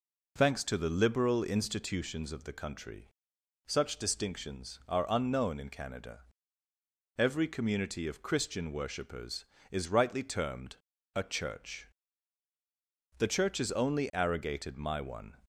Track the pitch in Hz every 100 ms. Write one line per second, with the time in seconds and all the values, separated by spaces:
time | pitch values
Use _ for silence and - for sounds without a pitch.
0 | _ _ _ - 139 135 - 98 80 85
1 | 113 123 123 120 - 101 107 104 - 92
2 | - 82 76 78 73 - 76 67 57 52
3 | 52 _ _ _ _ _ - 147 143 -
4 | 104 - 104 82 73 67 65 - - 87
5 | - 113 127 135 107 73 69 - 67 64
6 | 58 58 - _ _ _ _ _ _ _
7 | _ - 123 147 160 - 113 101 95 -
8 | 80 73 - 151 - 98 80 73 67 -
9 | 67 65 60 - - _ - 95 87 110
10 | 127 131 131 - 73 64 64 - _ _
11 | _ 98 - - 76 50 - - - _
12 | _ _ _ _ _ _ _ _ _ _
13 | _ - 110 - 190 - 113 - 135 147
14 | 139 90 87 85 80 71 78 67 76 76
15 | 67 58 52 -